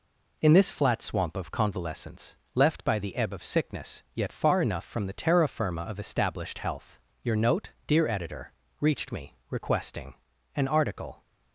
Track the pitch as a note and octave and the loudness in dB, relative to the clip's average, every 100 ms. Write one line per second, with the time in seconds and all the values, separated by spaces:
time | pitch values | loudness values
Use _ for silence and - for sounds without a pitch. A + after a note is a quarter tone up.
0 | _ _ _ _ D#3 E3 G3 - C3+ A2+ | _ _ _ _ 8 8 6 2 2 2
1 | - G#2 F2 G2 F2 - G#2+ F#2+ E2+ D2+ | -2 0 0 -2 -6 0 0 0 -4 -4
2 | D#2 C2+ - - _ A#2+ D3+ - - G#2+ | -8 -10 -12 -14 _ 2 2 2 -2 -2
3 | F#2+ G#2 G#2+ F#2+ - E3 - E2+ - - | -2 -2 -4 -2 0 -2 -2 -8 -8 -10
4 | _ - G2 - D#3 C#3+ B2+ F2+ - A#2 | _ -4 -4 0 2 2 0 -2 -4 -4
5 | G2 - - F3 D3+ - G2 E2+ F2 G#2 | -4 -2 2 4 2 0 -2 -2 -6 -6
6 | - - G2 E2+ E2+ - F#2 C#2+ - - | -4 0 -2 -2 -8 -4 -4 -6 -12 -20
7 | _ _ A#2+ G#2+ A#2 F3 - _ - D#3 | _ _ -2 2 2 0 -4 _ 0 2
8 | C#3+ G2+ E2+ C2+ - _ _ _ D3+ C#3+ | 2 -2 -4 -8 -12 _ _ _ 0 0
9 | - F2 C#2 _ _ B2+ - G#2 - - | -4 -6 -8 _ _ -8 -2 0 0 -6
10 | C2+ - _ _ _ - C3+ D#3 B2 - | -12 -16 _ _ _ -4 0 2 0 -4
11 | D2+ - _ _ _ | -10 -12 _ _ _